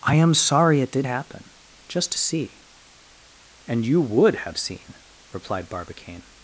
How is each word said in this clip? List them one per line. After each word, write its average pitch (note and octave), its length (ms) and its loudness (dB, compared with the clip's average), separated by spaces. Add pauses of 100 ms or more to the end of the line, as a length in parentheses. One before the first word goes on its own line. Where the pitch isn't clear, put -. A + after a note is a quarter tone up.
I C#3+ 120 4
am D#3+ 200 6
sorry D3+ 480 4
it B2+ 100 -2
did C3 140 -2
happen, B2+ 460 -8 (380)
'just - 260 -6
to - 60 -4
see.'" - 440 -4 (1040)
"And A#2 220 -2
you D#3+ 140 2
would C#3 360 4
have - 200 -10
seen," - 380 -10 (360)
replied F#2 380 -8
Barbicane. F2+ 540 -14 (200)